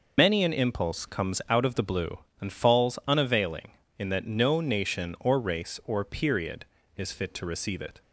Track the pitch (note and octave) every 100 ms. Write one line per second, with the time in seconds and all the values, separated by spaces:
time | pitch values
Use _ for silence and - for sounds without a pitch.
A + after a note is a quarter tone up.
0 | _ - F3+ G#3+ F3 C#3 B2 - E2+ -
1 | - - F#2+ F#2 - A#2 B2+ A#2+ G2 F#2
2 | E2 - _ _ G2 - A#2+ A#2+ B2 -
3 | - D3 C3 A#2 F#2 D#2+ - _ _ -
4 | G2+ F#2+ F2 A2 B2+ D#3+ D#3+ G#2 F#2+ -
5 | F2 E2+ B2 C3+ G#2+ E2 F2+ - - G#2
6 | G2+ - D3+ A2 D#2+ - - _ _ -
7 | F#2+ - F#2+ - F2 E2 - F2+ D#2+ -
8 | _